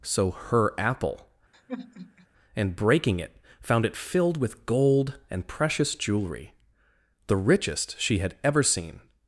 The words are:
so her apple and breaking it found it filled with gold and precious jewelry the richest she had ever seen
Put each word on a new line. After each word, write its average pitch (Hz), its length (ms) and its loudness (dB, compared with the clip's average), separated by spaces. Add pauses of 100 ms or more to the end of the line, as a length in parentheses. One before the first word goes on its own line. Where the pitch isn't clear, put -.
so 95 300 0
her - 480 0
apple - 480 -4 (1300)
and 98 220 -2
breaking 107 420 2
it - 180 -10 (240)
found 117 240 2
it - 120 -4
filled 175 400 0
with 123 280 -4
gold 139 540 2 (100)
and 90 180 -6
precious - 480 -2
jewelry 90 580 -4 (760)
the 101 100 4
richest 101 640 0
she 104 200 0
had 92 240 -4
ever 147 200 2
seen 82 380 -2 (260)